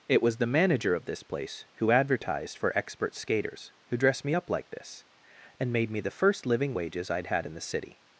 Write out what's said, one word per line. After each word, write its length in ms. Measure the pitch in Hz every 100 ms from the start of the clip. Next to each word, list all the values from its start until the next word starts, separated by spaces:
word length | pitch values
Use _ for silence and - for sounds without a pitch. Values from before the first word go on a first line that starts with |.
| -
It 140 | 131
was 160 | 117 113
the 100 | 117
manager 460 | 143 185 131 101
of 120 | 87
this 180 | - 80
place 420 | - 76 67 - -
who 160 | - 110
advertised 640 | 120 139 131 - 73 78
for 220 | - 101 101
expert 380 | - - 101
skaters, 580 | - - 110 - - - _ _
who 100 | 123
dressed 280 | 131 131
me 100 | 143
up 160 | 170 -
like 200 | 85 -
this, 340 | - - - - _ - - - _
and 140 | 127
made 180 | 120 113
me 80 | 107
the 120 | 95
first 340 | - 196 202
living 300 | 123 120 143
wages 360 | 101 85 87 90
I'd 180 | 87 85
had 180 | 87 82
in 80 |
the 80 | 80
city. 400 | - 78 - - _